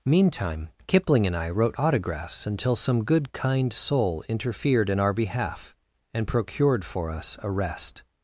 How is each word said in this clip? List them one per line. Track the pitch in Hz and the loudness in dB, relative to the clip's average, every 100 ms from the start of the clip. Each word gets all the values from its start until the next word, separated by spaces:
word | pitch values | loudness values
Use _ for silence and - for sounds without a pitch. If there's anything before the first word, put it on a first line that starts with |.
Meantime, | 127 170 190 - 92 80 80 _ - | 4 4 4 2 -4 -4 -8 _ 2
Kipling | 190 180 131 95 | 2 4 2 4
and | 85 | 0
I | 82 | -2
wrote | 90 113 - | 0 0 2
autographs | 151 131 90 78 85 - 104 | 0 0 -2 -6 -8 -8 -6
until | 104 127 117 | -2 0 0
some | - 120 | 2 0
good | 110 160 139 | 2 0 0
kind | - 131 131 127 | -4 -2 0 0
soul | - - 143 101 80 - | -2 0 2 2 -2 -4
interfered | 110 123 107 143 123 98 | -2 -2 -2 2 4 4
in | 98 | 4
our | 101 | 2
behalf | 101 107 123 95 - - _ _ _ _ | 2 -2 -2 -4 -6 -16 _ _ _ _
and | 117 110 | -4 0
procured | 120 104 - 143 120 - | -2 -2 0 2 2 -2
for | 95 80 | -4 -4
us | 80 - - | -6 -8 -6
a | 101 | -4
rest. | 98 90 - - - _ _ | -2 -2 -4 -8 -10 _ _